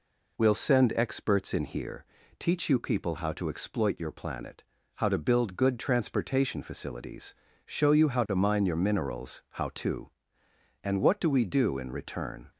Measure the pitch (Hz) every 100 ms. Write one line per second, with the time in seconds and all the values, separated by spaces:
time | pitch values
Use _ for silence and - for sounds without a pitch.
0 | _ _ _ - 110 104 - 131 127 -
1 | 117 - - 101 - 90 71 76 58 53
2 | - _ _ _ - 175 - 127 - 101
3 | 87 78 82 82 80 76 - 113 107 -
4 | 80 - 82 62 55 - _ _ _ -
5 | 107 95 76 120 113 92 127 120 - 123
6 | 110 107 - 135 135 78 - - 71 60
7 | 58 57 - _ _ _ - - 147 151
8 | 156 123 110 92 101 104 95 80 98 101
9 | 69 60 64 - _ - 71 - - 65
10 | 57 _ _ _ _ _ _ _ 101 98
11 | 131 202 165 139 101 139 110 67 65 69
12 | - 90 65 57 64